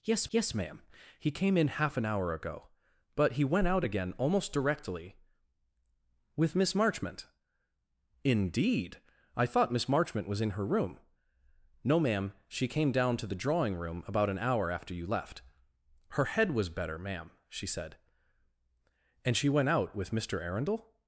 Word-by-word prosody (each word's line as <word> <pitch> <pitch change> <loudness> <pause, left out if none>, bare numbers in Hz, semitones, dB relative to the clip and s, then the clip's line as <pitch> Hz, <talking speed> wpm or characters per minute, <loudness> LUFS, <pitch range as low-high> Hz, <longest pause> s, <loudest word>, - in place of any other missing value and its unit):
"Yes 225 -1 +3
yes, 230 - +2
ma'am, 90 -9 -5 0.4
he 150 - 0
came 190 +4 +2
in 160 -3 +5
half 150 0 -1
an 115 - +1
hour 95 -6 -1
ago; 80 - -9 0.4
but 150 0 +3
he 145 - +2
went 175 +6 +3
out 185 0 +2
again 95 -3 -2
almost 190 +9 +1
directly 135 - -2 1.2
with 160 +2 +2
Miss 190 0 +4
Marchmont." 215 +2 0 1.0
"Indeed! 105 -10 +1 0.4
I 120 - +3
thought 120 0 +3
Miss 120 +1 +1
Marchmont 135 - +1
was 100 +2 -1
in 110 -1 +1
her 100 0 -4
room?" - - 0 0.8
"No, 150 +8 +5
ma'am; 100 -9 0
she 130 - -1
came 145 +2 +1
down 125 -1 +2
to - - -5
the 95 -2 -5
drawing 150 - +1
room 85 -1 -7
about 105 -2 +2
an 95 - -2
hour 115 -7 +1
after 90 +1 -6
you 85 -1 -7
left. - - -4 0.7
Her 140 - +2
head 225 0 +2
was 105 -6 0
better, 80 -2 -5
ma'am, 90 -2 -8 0.2
she - - -7
said." - - -4 1.3
"And 125 -2 +3
she 145 - +4
went 140 -1 +4
out 165 - +2
with 95 +1 -5
Mister 110 0 -1
Arundel? 210 - -3
120 Hz, 165 wpm, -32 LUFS, 95-155 Hz, 1.3 s, in